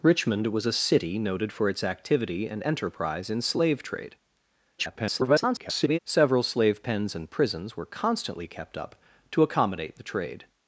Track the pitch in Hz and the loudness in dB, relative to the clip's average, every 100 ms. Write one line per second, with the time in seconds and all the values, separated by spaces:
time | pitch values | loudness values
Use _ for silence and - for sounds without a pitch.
0 | 160 170 - 104 110 107 113 - - 147 | 6 4 2 2 2 0 0 0 4 2
1 | 82 101 104 95 107 - 104 95 98 92 | 2 -2 -2 -2 -4 0 0 0 -4 -4
2 | - 143 104 87 110 107 151 156 92 - | 0 0 0 -4 -6 -4 -4 -2 -4 -4
3 | 82 78 98 110 - - 165 139 - - | -4 -4 -4 -4 -2 0 2 0 -4 -10
4 | - - _ _ _ _ _ - 80 - | -10 -16 _ _ _ _ _ -8 -8 -2
5 | 107 - 131 147 247 247 - - 143 160 | -4 0 2 4 2 -2 -6 -2 0 0
6 | - - 147 127 120 120 110 104 - 107 | 0 2 4 4 2 4 4 2 -2 -2
7 | 104 85 80 - 127 82 101 - 82 - | -2 -4 -6 0 0 0 -8 -10 -10 -2
8 | 220 233 - 85 87 - 80 78 71 - | -2 0 -4 -8 -10 -10 -10 -10 -10 -14
9 | _ _ _ - 156 - 107 90 80 - | _ _ _ 2 4 4 2 0 -8 -10
10 | - 101 78 - - _ | -6 -4 -4 -10 -18 _